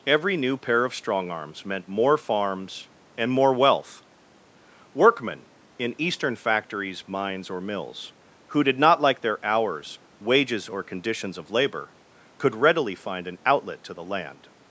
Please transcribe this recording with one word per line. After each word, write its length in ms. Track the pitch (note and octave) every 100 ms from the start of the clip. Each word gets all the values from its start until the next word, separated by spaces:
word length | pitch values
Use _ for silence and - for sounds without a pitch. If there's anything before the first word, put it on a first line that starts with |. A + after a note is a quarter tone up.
| -
Every 280 | D3+ F3+
new 220 | F#3 B2+ C3+
pair 260 | - A#2+
of 120 | B2+
strong 340 | - - G2 F2+
arms 340 | E2+ D2+ D#2+
meant 240 | G2 F#2+ F2+
more 300 | G2 B2+ D3+
farms 720 | - G#2+ G2+ F#2+ F#2+ - - _ _ -
and 140 | A#2
more 220 | C3 C3+
wealth. 480 | B2+ C3+ F2 - - _ _ _ _ _ _ _ - -
Workmen 500 | C3+ G#3+ A3+ A2 C#2+ - _ _ -
in 160 | A#2+ -
Eastern 360 | E3+ - D3
factories, 680 | A2+ A#2 A2 - G2+ G2 F2
mines, 460 | - F#2+ G2 F#2+ F#2
or 100 | F#2
mills 520 | F#2+ G2+ B1+ - - _ _ _ _
who 160 | D3
did 160 | C#3 C3
not 200 | D#3 D#3+
like 220 | C#3+ B2
their 220 | A2+ G#2
hours, 540 | G#2 A2 A2 D#2 D2 - _ _
wages, 480 | G#2 C3+ B2+ A2 F2+
or 160 | F#2+
conditions 540 | - F#2 A2+ A2+ G2+ F2
of 140 | D#2
labor, 420 | A2 C#3 D2 D2 _ _ _ - _
could 180 | C#3
readily 400 | A2 D3 E3+ A#2+
find 320 | F2+ G#2 F#2 F2+
an 100 | F2+
outlet 380 | C3 C#3 G2 E2
to 100 | -
the 100 | F2
land. 440 | E2+ G2 D2+ C#2 - _ _